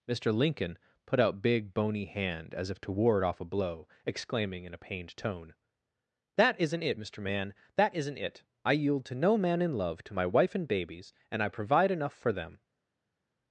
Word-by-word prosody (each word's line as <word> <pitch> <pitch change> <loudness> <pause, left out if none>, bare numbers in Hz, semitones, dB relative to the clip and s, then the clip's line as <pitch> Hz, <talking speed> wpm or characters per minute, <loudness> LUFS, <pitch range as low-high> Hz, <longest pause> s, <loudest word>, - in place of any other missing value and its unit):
"Mister 120 -1 0
Lincoln 110 - +1 0.3
put - - 0
out 100 - +4
big 115 -5 +2
bony 105 -2 0
hand 90 -6 -4
as 95 +2 -4
if - - -9
to - - -6
ward 100 0 +4
off 90 - -1
a - - -6
blow, 85 -3 -4 0.2
exclaiming 95 -4 -3
in 90 -1 -14
a - - -11
pained 90 0 -9
tone: 85 -8 -6 0.8
"'That 220 +1 +6
isn't 165 0 0
it, 110 - 0
Mister 105 0 -11
Man. 100 0 -2 0.2
That 200 -2 +5
isn't 145 -3 -3
it. - - -6 0.2
I 130 - +6
yield 145 -2 +2
to 125 - -8
no 195 - +5
man 175 -3 +2
in 175 -2 +2
love 90 - -3
to - - -15
my 90 -2 +1
wife 180 - +4
and 180 -7 -2
babies, 90 -2 -4 0.2
and 110 - -1
I 105 - +3
provide 120 - +4
enough 145 -6 -2
for - - 0
them. - - -9
105 Hz, 200 wpm, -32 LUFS, 95-145 Hz, 0.8 s, That